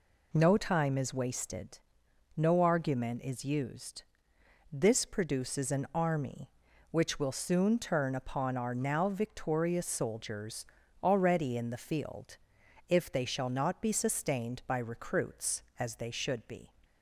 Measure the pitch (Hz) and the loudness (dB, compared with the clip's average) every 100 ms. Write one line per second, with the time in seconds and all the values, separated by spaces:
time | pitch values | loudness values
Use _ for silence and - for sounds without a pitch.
0 | _ _ _ 156 165 214 - 175 143 135 | _ _ _ 4 6 6 2 2 2 0
1 | 131 131 127 123 - 95 90 - _ _ | -2 -2 -4 -4 -8 -8 -10 -18 _ _
2 | _ _ _ - 156 175 175 170 156 127 | _ _ _ 0 4 6 6 4 2 0
3 | 117 120 - 123 131 147 123 120 - - | 0 -4 -6 -6 -2 -2 -2 -8 -16 -16
4 | - _ _ _ _ _ - 143 185 254 | -20 _ _ _ _ _ -12 2 4 4
5 | - - 160 135 127 - 131 139 143 165 | 0 -2 0 0 -2 -4 -2 -2 -2 -2
6 | 165 156 135 - 135 _ _ _ _ 160 | 0 0 -4 -8 -16 _ _ _ _ 0
7 | 165 - 139 - - 180 196 226 - 160 | 0 0 -2 -4 0 2 4 2 2 0
8 | 135 131 - 147 131 127 120 123 139 151 | 2 -2 -4 -2 0 -2 -2 -2 0 0
9 | 196 190 214 - - 156 170 175 170 - | 0 0 -4 -4 -2 0 2 0 -2 -2
10 | 120 110 - 104 107 - - - _ - | -2 -4 -8 -8 -8 -10 -14 -20 _ -2
11 | 180 196 180 175 139 120 117 120 - 156 | 2 6 6 4 2 -2 -4 -6 -4 -4
12 | - - - - _ _ - - - 175 | -2 -10 -16 -20 _ _ -20 -20 2 2
13 | - 135 127 - 127 127 151 - 220 208 | 2 -4 -2 -2 -2 0 0 0 0 0
14 | 220 - - 131 117 123 - 127 117 117 | 0 0 0 -2 -2 -6 -4 -4 -4 -8
15 | - 185 123 - - - - - 123 - | -2 -2 -2 -4 -6 -6 -8 -8 -8 -6
16 | 117 - - 120 - 117 113 _ _ _ | -8 -4 -4 -4 -8 -16 -16 _ _ _